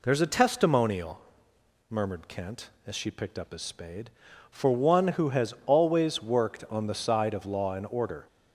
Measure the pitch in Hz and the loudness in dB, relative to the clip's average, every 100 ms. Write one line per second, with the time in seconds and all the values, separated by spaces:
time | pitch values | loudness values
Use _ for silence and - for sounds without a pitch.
0 | 123 139 160 - 247 - 180 131 113 95 | 2 2 2 4 4 4 4 4 4 0
1 | 82 - - _ _ _ _ _ _ 110 | -6 -12 -20 _ _ _ _ _ _ -4
2 | 98 87 - - 90 120 - _ - - | -2 -6 -10 -12 -10 -12 -16 _ -12 -8
3 | 107 - 101 - - 85 - - 85 90 | -8 -8 -10 -8 -12 -12 -12 -12 -14 -12
4 | 117 _ - - - - 135 123 143 180 | -14 _ -20 -20 -20 -2 0 2 4 4
5 | 185 175 151 131 113 - - 147 165 165 | 2 0 0 0 -2 -4 4 4 6 2
6 | 160 - 107 120 110 - - 110 107 101 | 0 -2 0 0 0 -6 -8 -4 -4 -4
7 | - 110 110 101 101 98 98 95 101 120 | 0 2 0 -4 -6 -4 -2 -4 -6 -6
8 | 110 78 - _ _ | -6 -8 -14 _ _